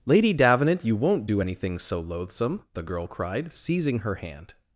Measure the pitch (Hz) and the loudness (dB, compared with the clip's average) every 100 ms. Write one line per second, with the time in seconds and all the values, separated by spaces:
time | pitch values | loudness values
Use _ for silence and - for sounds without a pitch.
0 | - 185 226 160 123 123 147 180 113 107 | 6 4 4 4 6 6 4 2 0 2
1 | 151 196 104 101 92 92 95 87 - 90 | 2 0 0 0 0 -4 -4 -4 -4 -6
2 | 82 85 90 - 117 202 _ - 82 87 | -4 -8 -8 -2 -2 -4 _ -12 -6 -6
3 | 87 - 90 104 165 - - 175 151 120 | -6 -6 -4 -4 -6 -8 -2 0 0 -2
4 | 101 92 87 73 82 - _ | -2 -6 -8 -14 -18 -20 _